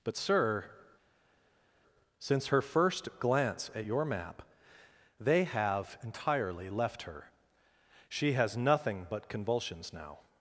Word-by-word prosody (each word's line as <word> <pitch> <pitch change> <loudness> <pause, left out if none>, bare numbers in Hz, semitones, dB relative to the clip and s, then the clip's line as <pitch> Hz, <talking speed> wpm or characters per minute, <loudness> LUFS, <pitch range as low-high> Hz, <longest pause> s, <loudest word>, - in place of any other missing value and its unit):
But, - - -4
sir, 110 - +2 1.5
since 135 -1 0
her 135 -2 +5
first 180 +6 +1
glance 125 -5 +1
at 110 0 -6
your 120 +8 0
map 85 - -6 0.8
they 155 +10 +4
have 105 - -1
entirely 110 - -2
left 115 +3 -2
her. 80 -4 -14 0.8
She 145 -1 +1
has 115 -5 +2
nothing 120 -8 +2
but 105 -1 -7
convulsions 110 -5 -3
now. 75 -4 -14
115 Hz, 115 wpm, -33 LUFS, 100-140 Hz, 1.5 s, her